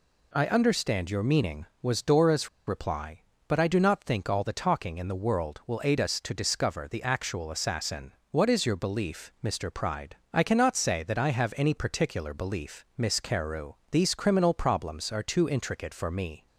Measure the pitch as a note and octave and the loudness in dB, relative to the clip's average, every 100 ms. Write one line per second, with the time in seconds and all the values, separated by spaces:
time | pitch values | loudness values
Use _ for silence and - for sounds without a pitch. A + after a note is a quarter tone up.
0 | _ _ _ - D3 A#3 A#3 - - G2+ | _ _ _ -2 2 4 4 2 0 0
1 | F2 G2+ A2+ D3+ F#2+ D2+ - _ B2 A#2 | 0 0 2 2 2 -4 -12 _ -2 0
2 | - D3 E3 D3+ - _ - F#2+ - D2+ | 4 6 6 4 -2 _ -6 -4 -2 -4
3 | D2+ D#2 _ _ _ D3+ E3 F3+ F#3+ G3+ | -6 -14 _ _ _ 2 4 6 4 4
4 | - A2 - G2+ G2+ - F#3 E3 F2+ E2 | 0 -2 2 0 0 -2 0 0 -2 -6
5 | F2+ F#2 A2 F#2+ D#2 D2+ - A#2 C#3+ C#3+ | -4 -2 0 0 -2 -8 -6 -2 2 2
6 | F#2 - - G#2 G#2 - C#3 - C#2+ A2+ | 0 -2 -6 -4 -2 0 -2 -2 -8 -6
7 | B2+ C3 - F#2+ D#2+ D#2+ - E2 - D2 | -2 -2 -2 -6 -6 -4 -2 -2 -6 -8
8 | C2+ _ _ C#3+ A3+ A#3+ - F#2+ G2 G#2+ | -10 _ _ 0 2 2 0 -2 -2 -2
9 | F2+ - - _ A2 - F#2 - F#2 D2 | -4 -6 -16 _ -4 -4 -6 -4 -4 -4
10 | C#2+ - _ E3+ E3+ A3+ B3+ - - E2+ | -10 -18 _ 0 4 4 4 2 0 -2
11 | E2+ A2 C#3+ B2 A#2 - D3 D3 - - | -2 0 0 2 -2 2 0 2 -4 0
12 | E3 F#2 D2+ D2 F#2 G2 C#2+ - _ - | -2 -2 -6 -6 -4 -4 -6 -14 _ -4
13 | A2+ - - G2 D#2 D#2 C#2+ - _ D#3 | -2 -2 0 -2 -2 -6 -8 -14 _ 2
14 | F#3 - G#3 F#3+ F3 E3 C3 F#2 E2 D#2 | 2 2 2 4 4 4 2 0 -2 -8
15 | - G#2+ - - D#3+ C3+ - - E2 - | -6 -6 -2 0 0 -2 -4 -6 -8 -4
16 | F2 F2+ F2 D2+ _ | -4 -2 -6 -8 _